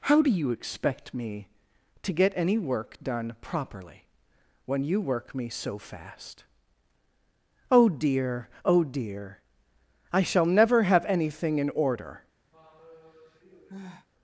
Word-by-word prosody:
How 295 +2 +6
do 285 - +3
you 165 - 0
expect 120 - -4
me 105 -5 -8 0.5
to 190 - -3
get 185 +3 +3
any 180 +4 +1
work 130 - -4
done 115 -2 -5
properly 110 - -8 0.6
when 135 +1 -2
you 175 +8 0
work 130 - -4
me 125 -2 -4
so 110 -3 -6
fast? 105 - -15 1.3
Oh, 245 -2 +8
dear! 130 - -2
Oh, 175 -2 +4
dear! 100 -8 -8 0.7
I 190 +1 +4
shall 175 -1 +3
never 220 +6 +6
have 180 -2 +5
anything 155 -4 -1
in 145 0 0
order!" 130 -8 -3
145 Hz, 120 wpm, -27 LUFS, 120-185 Hz, 1.3 s, Oh